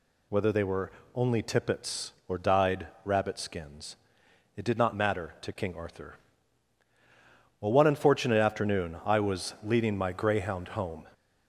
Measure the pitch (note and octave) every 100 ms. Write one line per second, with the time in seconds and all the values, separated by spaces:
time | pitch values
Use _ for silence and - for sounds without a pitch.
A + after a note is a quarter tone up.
0 | _ _ _ G2+ G#2 G#2 G2 F#2+ F#2 -
1 | - B2+ B2 A#2 - A#2+ - - - -
2 | - _ - F2+ G2 F#2+ F#2+ F#2 F#2 -
3 | G2 G2 G2 - - F2+ D2+ D2 - -
4 | _ _ _ _ _ - G2+ A2+ A#2 G#2
5 | G#2 F#2 D#2+ - - - G2+ E2+ E2+ -
6 | D2 - _ _ _ _ _ _ _ _
7 | _ _ - _ _ _ G#2 C3 D3+ C#3+
8 | D3+ C3+ B2+ G#2+ G#2+ - G#2 G2+ E2+ E2
9 | G#2 G#2+ G#2 F#2 - - G#2 A#2 A2+ G2+
10 | F#2 F#2 A2 G#2+ G2 F#2 F2+ - F2+ D#2+
11 | - _ _ _